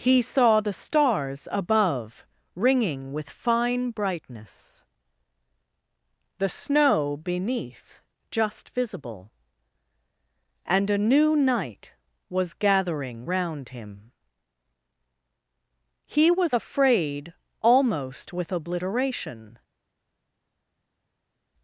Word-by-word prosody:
He 255 0 +5
saw 230 -3 +4
the 210 -1 -3
stars 195 - 0
above 175 - 0 0.3
ringing 185 - +1
with 150 -1 -6
fine 245 - 0
brightness, 165 - -7 1.6
the 195 0 +1
snow 280 - +2
beneath 180 - -5 0.3
just 220 -1 -3
visible, 120 - -6 1.3
and 195 +2 +2
a 205 - +2
new 285 +9 +4
night 245 - -1 0.4
was 185 -1 -2
gathering 160 - 0
round 165 -8 -4
him. 105 0 -13 1.9
He 310 +3 +4
was 350 -6 +1
afraid 180 - +1 0.3
almost 215 - +2
with 180 0 -5
obliteration. 175 - -4
190 Hz, 80 wpm, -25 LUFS, -, 1.9 s, He